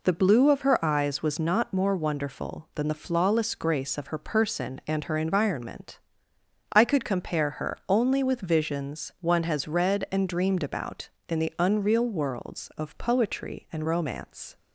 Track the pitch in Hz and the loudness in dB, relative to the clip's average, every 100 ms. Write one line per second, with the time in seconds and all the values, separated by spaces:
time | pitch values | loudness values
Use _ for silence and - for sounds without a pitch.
0 | - 175 185 226 285 277 269 262 156 147 | 0 2 6 6 6 4 2 2 2 2
1 | 143 143 156 147 160 190 - 185 196 190 | 0 0 -2 0 0 0 0 0 0 0
2 | 156 147 139 - 139 156 - - 151 151 | -2 -2 -4 -6 -8 -8 -10 -4 -2 -4
3 | - 170 185 226 220 - 160 147 139 - | -2 0 2 2 -2 -2 0 0 -2 -6
4 | - 151 - 220 220 - 123 131 - 156 | -6 -8 0 0 0 -2 -6 -6 -4 -4
5 | - 156 160 196 220 143 117 - - - | -2 -2 0 0 0 -2 -6 -10 -14 -20
6 | _ _ _ _ _ _ _ 208 233 285 | _ _ _ _ _ _ _ 4 4 2
7 | - 185 - 170 147 - 139 - - 208 | 0 -4 -2 -2 -2 -2 -6 -6 0 2
8 | 254 269 262 254 160 160 156 143 139 151 | 4 2 2 -2 2 2 2 -4 -4 -8
9 | - _ 165 175 170 151 156 170 180 202 | -12 _ 0 2 2 -2 0 0 2 0
10 | - 196 190 175 190 185 151 - - - | -2 -2 0 0 2 2 -2 -4 -6 -10
11 | - _ - 160 160 - 180 208 202 226 | -16 _ -4 -2 -2 0 0 2 2 0
12 | 240 190 143 123 - - - - 156 - | 0 0 -2 -4 -10 -12 -12 -8 -8 -4
13 | - 254 226 - - - _ 156 156 170 | 0 2 0 -2 -8 -10 _ -6 -2 -2
14 | 151 67 - - - - _ | -2 -6 -10 -16 -18 -20 _